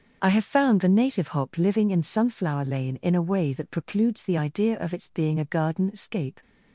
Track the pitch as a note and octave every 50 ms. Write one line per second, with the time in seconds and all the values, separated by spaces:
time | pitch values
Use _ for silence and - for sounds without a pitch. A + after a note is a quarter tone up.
0 | _ _ _ _ - F#3+ F#3+ A3 G#3 - - C#4 C#4 C4+ A3 F#3 F#3 F3+ F#3+ G#3+
1 | B3 C4+ - - D#3+ - - D3 C3+ - - E3 F3 G3 G3 A3+ G#3 G#3 F#3+ E3+
2 | D#3 - - G#3+ A3+ B3 A3+ - F#3 D#3 C#3+ C#3+ C#3 C3+ C3+ C3+ C3 C3 C3 -
3 | - F3 F3+ F3+ E3+ E3+ G3 G3 E3 C#3+ C3 - D3 _ - E3+ - - - G3+
4 | A3 A#3+ A3 - - - F3+ D#3 D3+ D3 - - G#3 A3+ A3+ - - E3 F3 -
5 | - - _ - D#3 D#3 D#3 D#3 D3 - - E3 D#3 D#3+ D#3+ - F#3 G3 - -
6 | - - - G3 D3 C3 - - _ _ _ _ _ _